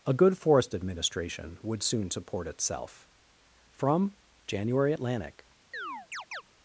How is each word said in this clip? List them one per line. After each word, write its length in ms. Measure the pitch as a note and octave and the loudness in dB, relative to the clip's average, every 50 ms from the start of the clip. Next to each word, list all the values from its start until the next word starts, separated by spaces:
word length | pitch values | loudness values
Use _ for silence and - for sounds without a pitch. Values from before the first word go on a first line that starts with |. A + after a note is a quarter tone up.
| _ | _
A 120 | - C3 | 0 4
good 200 | B2+ F#3 F#3+ F#3 | 6 6 6 6
forest 380 | - - D#3 D3 C3 A#2 - - | 4 4 6 6 6 6 2 -4
administration 840 | F2+ F#2+ F#2 F#2 E2 D#2+ - - F2+ E2+ E2+ - - - E2 E2+ - | -4 -4 -4 -4 -2 -4 -2 -2 -2 -4 -4 -8 -8 -10 -12 -12 -10
would 220 | - G#2+ A2 G#2 - | -6 -6 2 4 4
soon 260 | - - A2+ G2+ F2 | 4 4 0 -2 -2
support 380 | - G2 E2+ - - F#2 E2+ | -6 -8 -6 -6 -6 -6 -6
itself. 600 | D#2+ D2 - - - D#2+ B1+ B1 - - - - - _ _ _ _ _ _ _ _ _ _ _ _ | -6 -6 -4 -4 -4 -4 -4 -6 -12 -14 -20 -20 -20 _ _ _ _ _ _ _ _ _ _ _ _
From 440 | _ - C#3 C3+ D3+ F3 G3 G3 - - _ _ _ _ _ | _ 0 2 2 4 2 2 -2 -4 -10 _ _ _ _ _
January 460 | - G#2+ G2 G#2 A#2 B2 C3+ C#3 C#3+ | -6 -6 -4 -2 0 2 2 2 2
Atlantic. 580 | D#3 - C3 A#2+ B2 A2+ E2 C#2 - - - _ _ _ _ _ - C6+ C6+ C6+ B5+ G#5+ F5+ _ - - - _ - D#5+ - _ _ _ | 0 -2 -2 -4 -4 -4 -6 -10 -14 -20 -20 _ _ _ _ _ -12 -10 -10 -10 -10 -12 -14 _ -16 -16 -14 _ -14 -14 -14 _ _ _